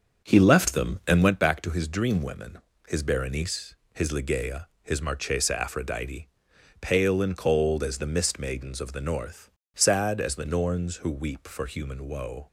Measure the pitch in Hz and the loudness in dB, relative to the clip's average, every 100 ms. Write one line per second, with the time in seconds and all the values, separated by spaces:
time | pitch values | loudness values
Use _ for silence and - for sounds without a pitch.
0 | _ _ - 104 95 170 - - 60 - | _ _ 6 8 10 8 6 -2 -2 -4
1 | - 87 95 98 80 80 87 82 80 90 | 4 6 6 4 0 0 -4 -4 -4 -2
2 | 123 98 69 - 55 - _ _ - 80 | 0 0 -2 -8 -14 -16 _ _ -6 -4
3 | 71 67 65 71 87 - - - _ - | 0 -2 -2 -4 -4 -6 -10 -20 _ -4
4 | 80 73 67 67 64 69 - _ - 73 | -2 -2 -2 -2 -2 -8 -12 _ -6 -4
5 | 71 69 - 67 - 62 62 65 65 58 | -4 -6 -4 -2 0 -2 -4 -6 -6 -6
6 | 64 - - _ _ _ _ _ - 92 | -6 -10 -14 _ _ _ _ _ 0 2
7 | 95 95 98 90 - 78 78 78 69 71 | 4 2 0 0 2 4 2 0 -2 -4
8 | 76 80 - - 67 65 67 65 64 69 | -2 0 0 -2 -6 -6 -8 -10 -8 -6
9 | 71 76 60 - - _ _ - - 98 | -4 -4 -6 -16 -20 _ _ 0 2 4
10 | 104 104 78 73 76 85 87 87 87 87 | 2 -2 -4 -4 -2 0 0 0 -4 -4
11 | 85 71 76 67 - - 67 78 71 65 | -6 -4 -6 -8 -12 -8 -8 -6 -8 -10
12 | 69 73 60 64 73 | -8 -8 -8 -10 -14